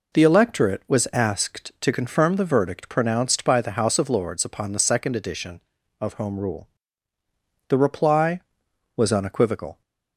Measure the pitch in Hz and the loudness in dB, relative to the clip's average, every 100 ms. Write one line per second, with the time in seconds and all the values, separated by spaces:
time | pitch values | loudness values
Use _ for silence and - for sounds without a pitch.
0 | _ - 156 180 233 - 110 95 _ 135 | _ 4 6 6 4 2 0 0 _ 0
1 | - 120 110 101 - - - _ - 127 | 2 0 0 0 -6 -8 -18 _ -2 -2
2 | 123 - 160 190 180 131 90 90 - - | -2 2 2 2 0 0 0 -6 -4 -2
3 | 117 113 127 - - 127 113 98 113 - | 0 0 -2 -2 2 2 0 -2 0 0
4 | 143 113 87 87 - - 101 101 - 120 | 0 -2 -2 -6 -8 -6 -6 -2 0 0
5 | 143 120 95 80 92 87 _ _ _ _ | -2 -6 -6 -8 -10 -14 _ _ _ _
6 | 107 - 104 98 98 78 - _ _ _ | -8 -6 -6 -4 -6 -8 -14 _ _ _
7 | _ _ _ _ _ _ _ 131 139 - | _ _ _ _ _ _ _ 2 2 2
8 | 156 151 160 175 _ _ _ _ _ - | 2 2 0 -4 _ _ _ _ _ -2
9 | 107 104 98 - 117 104 76 - _ _ | 0 0 -2 0 0 0 -8 -14 _ _
10 | _ | _